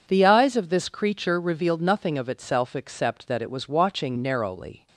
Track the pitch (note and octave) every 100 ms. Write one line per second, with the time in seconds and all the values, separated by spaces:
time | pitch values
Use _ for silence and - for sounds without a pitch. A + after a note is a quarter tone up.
0 | _ F#3+ F#3+ A3 C#4 B3 E3+ F3+ - -
1 | G#3 G#3 - F3 F3 D#3+ F3 E3 F3 G3+
2 | F#3 D3 B2 B2 - B2+ B2 C#3 - -
3 | B2 - - A#2+ A2 B2+ - D3+ F#3+ -
4 | C#3 A#2+ C3 C3 G2+ F#2 - - _